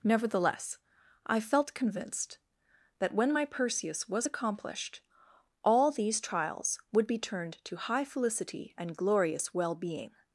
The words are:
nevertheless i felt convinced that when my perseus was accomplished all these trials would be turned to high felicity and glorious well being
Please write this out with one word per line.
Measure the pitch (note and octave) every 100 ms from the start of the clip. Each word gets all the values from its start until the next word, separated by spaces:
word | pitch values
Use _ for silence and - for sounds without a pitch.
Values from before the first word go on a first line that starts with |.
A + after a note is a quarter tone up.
nevertheless | G#3 A3+ A3+ G3 F3 - - - _ _ _ _
i | - A3+
felt | A3 C#4+ C#4+
convinced | - A#3 F#3+ - - - - _ _ _ _ _ _
that | F#3
when | G3+ B3+
my | D4+
perseus | C#4+ - B3 - E3 D#3 -
was | G#3
accomplished | C#4+ - A3+ G#3 - - - - _ _ - - _ _
all | - A#3 D4
these | C#4+ G#3+ G#3+
trials | - F3+ D#3 - - - _
would | G#3 A3
be | A#3
turned | - F#3 E3 -
to | - F3
high | - B3
felicity | C4+ C#4 A#3+ A3+ F3+ - - -
and | E3+ D#3+
glorious | F#3 G#3 E3+ D#3 -
well | F3+ E3+
being | E3 F3 D#3+ A2 _ _